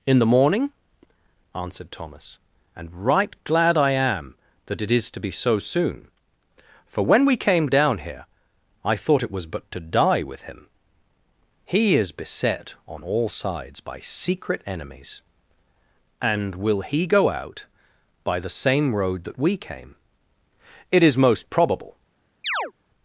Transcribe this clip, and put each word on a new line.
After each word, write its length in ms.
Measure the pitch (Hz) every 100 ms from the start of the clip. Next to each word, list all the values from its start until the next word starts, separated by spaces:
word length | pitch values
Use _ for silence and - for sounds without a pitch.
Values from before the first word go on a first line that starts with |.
| -
"In 100 | 131
the 140 | 113
morning," 400 | 123 143 202 277 _ _ _ _ _ _ _ _
answered 380 | 92 90 - 85
Thomas, 480 | - 78 73 - - _ _ _
"and 300 | - 85 85
right 300 | 107 165 202 -
glad 340 | - 160 170 165
I 140 | 139
am 440 | 135 131 95 67 - _ _
that 160 | - 98
it 80 | 104
is 220 | 120 -
to 80 | -
be 100 | 95
so 300 | - 123 107
soon. 500 | - 175 156 62 - _ _ _ _ _ _ - _
For 180 | -
when 180 | 101 220
we 140 | 277 254
came 320 | - 180 147
down 300 | 135 151 98
here, 260 | 78 65 - _ _ _ _ _
I 120 | -
thought 260 | - - 143
it 100 | 120
was 140 | 95
but 240 | 80 101 _
to 80 | 95
die 440 | 80 110 165 147
with 200 | 71 67
Him. 260 | - - - _ _ _ _ _ _ _ _ _
He 300 | - 196 220
is 160 | 143 95
beset 640 | - 80 - 120 95 - - -
on 180 | 85
all 240 | 87 110 113
sides 540 | - 101 82 65 -
by 180 | - 65
secret 600 | - - - 185 - 180
enemies." 560 | - 90 69 67 - - _ _ _ _ _ _ _ _ _ _
"And 340 | 117 104 101
will 240 | 90 107 101
He 260 | - 147
go 240 | 175 202 147
out 360 | 73 71 - - _ _ _ _ _
by 160 | - 90
the 160 | 90
same 400 | - 135 139 147
road 300 | 104 95 92
that 120 | 87 -
we 200 | 156 202
came?" 400 | - 65 64 _ _ _ _ _ _ _ _ - _
"It 100 | 180
is 140 | 165 127
most 320 | 131 107 -
probable." 480 | - 165 92 - _ _ _ _ _ - - 523 _ _ _